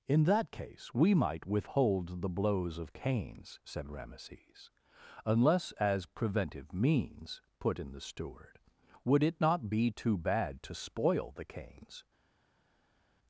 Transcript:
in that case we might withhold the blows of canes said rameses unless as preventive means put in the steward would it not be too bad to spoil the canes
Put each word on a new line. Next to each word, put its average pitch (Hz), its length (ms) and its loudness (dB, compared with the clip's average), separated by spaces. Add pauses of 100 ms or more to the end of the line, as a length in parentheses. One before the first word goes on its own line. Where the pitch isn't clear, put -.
in 151 160 6
that 202 280 4
case - 420 -12
we 180 200 6
might 85 320 2
withhold 95 760 0
the 95 80 -2
blows 90 500 0
of 82 120 -8
canes 92 720 -6
said 71 260 -8
rameses - 800 -16 (540)
unless 123 480 4
as 101 320 2
preventive 95 680 -4
means 110 680 0 (180)
put 101 200 -2
in 71 120 -8
the 67 100 -12
steward - 580 -12 (460)
would 143 180 6
it 160 160 0
not 156 300 2
be 110 240 2
too 110 260 0
bad 90 460 -2
to - 120 -12
spoil 113 580 -2
the 80 120 -10
canes - 600 -16 (1300)